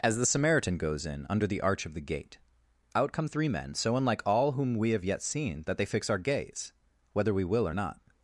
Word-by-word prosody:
As 115 -1 +4
the 125 - +2
Samaritan 145 - +4
goes 75 -3 -2
in 70 -2 -7
under 105 +1 +2
the 105 -2 -2
arch 95 +1 +1
of 85 - -10
the 85 - -8
gate, 70 - -7 0.6
out - - +3
come 160 -1 -2
three 155 0 0
men 70 - -4
so 115 +2 +2
unlike 130 -2 +1
all 140 +8 +4
whom 130 -3 0
we 110 +2 +2
have 110 -5 0
yet 100 +2 -2
seen 125 - -2
that - - -4
they - - +1
fix - - -1
our - - +2
gaze, - - -3 0.4
whether 105 +1 +2
we 95 -1 +1
will 115 +6 +2
or 80 - -4
not. 100 +2 -4
105 Hz, 240 wpm, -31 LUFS, 85-130 Hz, 0.6 s, As